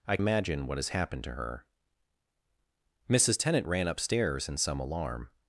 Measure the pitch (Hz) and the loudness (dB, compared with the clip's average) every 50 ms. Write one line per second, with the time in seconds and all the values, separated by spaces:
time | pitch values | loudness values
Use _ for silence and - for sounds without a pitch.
0 | _ - 101 95 101 104 110 107 95 90 78 71 69 64 69 69 64 - - 95 | _ -2 0 0 2 2 2 2 2 0 -2 -2 -2 -4 -4 -4 -4 -2 -2 -2
1 | 87 - - 65 - 69 60 60 60 58 60 - _ _ _ _ _ _ _ _ | -2 -2 -4 -8 -8 -8 -8 -6 -6 -8 -8 -10 _ _ _ _ _ _ _ _
2 | _ _ _ _ _ _ _ _ _ _ _ _ _ _ _ _ _ _ _ _ | _ _ _ _ _ _ _ _ _ _ _ _ _ _ _ _ _ _ _ _
3 | _ - 120 123 - - 110 - - 156 170 135 - - 90 92 90 85 82 - | _ 2 4 6 6 4 4 2 2 2 2 2 2 2 0 2 2 0 0 -2
4 | - - 110 120 113 80 69 67 - - 71 71 - 80 71 69 65 67 78 85 | -2 0 2 2 2 2 0 -2 -4 -4 -2 -2 -2 -2 -2 -2 -2 -2 -2 -4
5 | 80 65 60 60 58 - _ _ _ | -2 -4 -4 -6 -8 -12 _ _ _